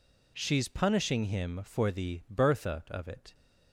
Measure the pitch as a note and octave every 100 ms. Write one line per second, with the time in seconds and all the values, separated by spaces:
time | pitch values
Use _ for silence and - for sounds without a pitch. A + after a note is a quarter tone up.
0 | _ _ _ - - C#3+ B2 - F#3+ G#3+
1 | - A#2+ G#2 G2+ F2 F2+ F#2+ - G#2+ F#2
2 | F2+ E2+ - G#2 C3+ D3 G2 D#2 - G2
3 | - - - _ _ _ _